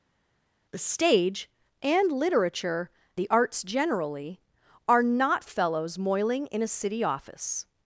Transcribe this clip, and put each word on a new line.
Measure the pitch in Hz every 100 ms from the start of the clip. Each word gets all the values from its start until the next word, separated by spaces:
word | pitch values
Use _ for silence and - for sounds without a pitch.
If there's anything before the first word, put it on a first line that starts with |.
| _ _ _ _ _ _ _
The | 190
stage, | - - 330 220 180 196 - _ _ _
and | 269 339 392
literature, | 262 330 302 180 - 180 165 175 _ _ -
the | 175
arts | 220 240 -
generally | 185 247 330 208 151 143 147 185 _ _ _ _ -
are | 240
not | 240 240 269 339 -
fellows | - 170 160 165 170
moiling | 190 196 214 254 294
in | 214
a | 220
City | - 202 220
office. | 190 139 - - - - - _